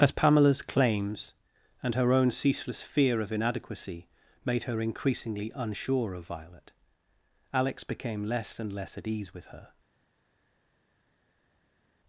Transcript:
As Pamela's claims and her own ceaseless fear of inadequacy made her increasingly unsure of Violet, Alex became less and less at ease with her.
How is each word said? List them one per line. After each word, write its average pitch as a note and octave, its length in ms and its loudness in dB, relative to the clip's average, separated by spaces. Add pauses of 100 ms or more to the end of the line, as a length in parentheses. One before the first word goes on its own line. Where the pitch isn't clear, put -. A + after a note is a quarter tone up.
As C#3 80 6
Pamela's D3 540 6
claims G#2+ 720 0 (480)
and B2 120 -2
her B2 160 2
own B2+ 220 6
ceaseless - 500 -2
fear B2+ 380 2
of G2+ 120 -4
inadequacy G#2+ 760 -4 (380)
made B2 180 0
her A#2 160 -2
increasingly A2+ 760 -2
unsure A2+ 600 -2
of F2 100 -8
Violet, E2 480 -12 (800)
Alex C3 320 -2
became G#2+ 400 -4
less A2+ 340 -4
and G#2+ 140 -6
less G2 240 -8
at F2+ 100 -8
ease G#2+ 280 -4
with F2 140 -14
her. - 260 -18 (2250)